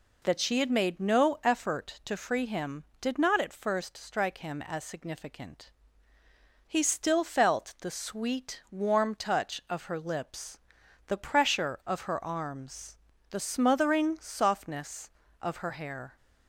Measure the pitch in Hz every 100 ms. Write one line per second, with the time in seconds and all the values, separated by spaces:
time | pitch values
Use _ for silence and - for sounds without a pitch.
0 | _ _ - 175 - 240 262 240 185 175
1 | 196 226 294 285 240 240 - 151 - -
2 | - 202 - 247 240 208 147 143 - _
3 | 262 262 330 403 214 - 220 185 - -
4 | - 220 190 - 165 147 - 160 - 165
5 | 165 156 139 - 101 78 - _ _ _
6 | _ _ _ _ _ _ _ 320 294 -
7 | 311 330 330 - 208 131 - - 175 -
8 | - 220 233 254 254 - _ 190 202 214
9 | 220 214 214 175 104 - _ 175 - 165
10 | 165 156 127 - - - _ _ _ _
11 | - 196 - 285 277 - 151 131 - 180
12 | - 165 156 165 151 139 131 - - -
13 | _ _ _ 196 - - 247 269 302 311
14 | 311 320 - - 202 202 - 147 147 -
15 | - _ _ _ 170 165 170 156 147 135
16 | 131 - _ _